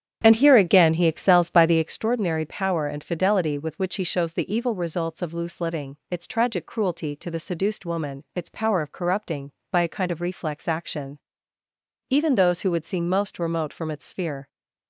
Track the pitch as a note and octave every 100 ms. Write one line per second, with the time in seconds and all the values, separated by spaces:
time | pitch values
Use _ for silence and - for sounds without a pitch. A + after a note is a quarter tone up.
0 | _ _ A3+ A3+ C#4+ B3 F3+ F#3+ E3 E3
1 | E3+ - - F3+ E3+ F3 E3 D#3+ D#3 -
2 | A3 B3 F#3 D#3+ D#3 - F#3+ F3 D3 D3
3 | - E3 F#3 G#3 D#3+ D3 D#3 - F#3+ -
4 | F3+ F#3 E3 - D#3 A3 A#3+ F#3+ E3+ E3+
5 | E3 - D#3+ E3+ E3+ - E3+ E3 C#3 C#3+
6 | _ F3 - A3+ A#3+ F3 - - G3 -
7 | D3+ D3 F3 D#3+ - E3 G3+ G#3 E3+ E3
8 | D3 C#3 - F#3 - - A3 F#3+ D3 -
9 | F3 G3+ - D3 C#3 _ _ F3 E3+ -
10 | F3+ D#3+ F3 F#3 D#3+ D3 - D#3+ - D#3
11 | C#3 C#3+ _ _ _ _ _ _ _ _
12 | _ C#4 D#4 A#3+ F3+ F3 F#3+ E3+ - F3+
13 | E3+ F#3+ G3+ - E3+ E3 D#3 - D#3 D3+
14 | - - E3+ C#3 C#3 _ _ _